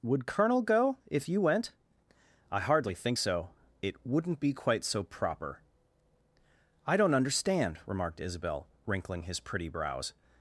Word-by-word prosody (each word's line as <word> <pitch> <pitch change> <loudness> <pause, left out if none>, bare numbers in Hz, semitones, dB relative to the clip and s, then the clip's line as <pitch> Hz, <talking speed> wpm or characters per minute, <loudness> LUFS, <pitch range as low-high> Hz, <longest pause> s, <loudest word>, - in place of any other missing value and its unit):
"Would 130 +1 +1
Colonel 225 - +4
go, 245 +4 +4
if 145 +2 -2
you 195 +4 +2
went?" 200 +7 +3 0.8
"I - - +1
hardly 150 - +3
think 120 +6 -1
so. 90 -4 0 0.3
It 100 -1 -2
wouldn't 155 +4 -1
be 145 -1 +2
quite - - 0
so - - 0
proper." - - -5 1.2
"I 180 +6 +5
don't 195 -8 +6
understand," 135 - +2
remarked 90 -3 -4
Isabel, 90 -2 -5 0.2
wrinkling 95 -2 -4
his 90 0 -5
pretty 85 -5 -5
brows. - - -4
135 Hz, 145 wpm, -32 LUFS, -, 1.2 s, don't